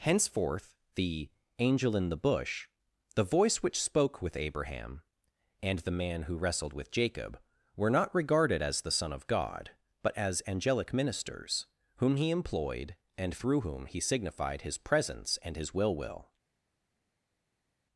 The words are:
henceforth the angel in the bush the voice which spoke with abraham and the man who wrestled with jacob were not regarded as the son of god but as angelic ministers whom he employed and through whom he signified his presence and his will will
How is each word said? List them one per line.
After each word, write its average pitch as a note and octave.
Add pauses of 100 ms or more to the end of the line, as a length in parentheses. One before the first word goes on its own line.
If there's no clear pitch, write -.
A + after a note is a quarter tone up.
henceforth G2+ (220)
the E2 (300)
angel B2+
in F#2
the E2
bush F#2 (440)
the G2
voice G3+
which -
spoke -
with E2+
abraham C#2 (580)
and F#2+
the F2
man F2
who E2
wrestled E2
with C#2
jacob A#1+ (360)
were G#2
not D#3+
regarded D3+
as D2
the D#2+
son D#2
of C#2
god F2 (300)
but -
as G2
angelic G2+
ministers - (300)
whom C3+
he D#3
employed D2+ (220)
and F2+
through C3+
whom C#2
he -
signified D2+
his D2
presence -
and E2
his D#2
will G2
will D2 (1600)